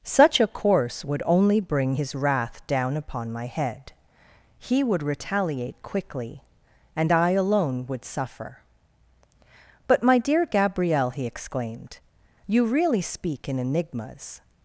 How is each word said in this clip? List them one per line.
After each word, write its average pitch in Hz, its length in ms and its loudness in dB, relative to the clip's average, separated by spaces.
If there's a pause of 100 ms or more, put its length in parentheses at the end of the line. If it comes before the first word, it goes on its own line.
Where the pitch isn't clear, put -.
"Such - 360 4
a 220 80 4
course 165 580 0
would 143 220 -2
only 202 320 4
bring 135 380 0
his 139 200 -4
wrath 135 540 -2
down 131 280 0
upon 117 360 -6
my 117 140 -6
head. 127 460 -6 (680)
He 269 240 0
would 196 180 0
retaliate 147 800 -4
quickly, 135 640 -8 (500)
and 160 160 0
I 170 200 4
alone 185 580 0
would 131 160 -6
suffer." 117 540 -8 (1300)
"But, 247 160 6
my 254 160 6
dear 311 260 2
Gabrielle," 180 640 2
he 127 160 -6
exclaimed, 117 720 -8 (480)
"you 233 200 2
really 262 360 2
speak - 460 -6
in 135 100 -4
enigmas. 127 840 -4 (220)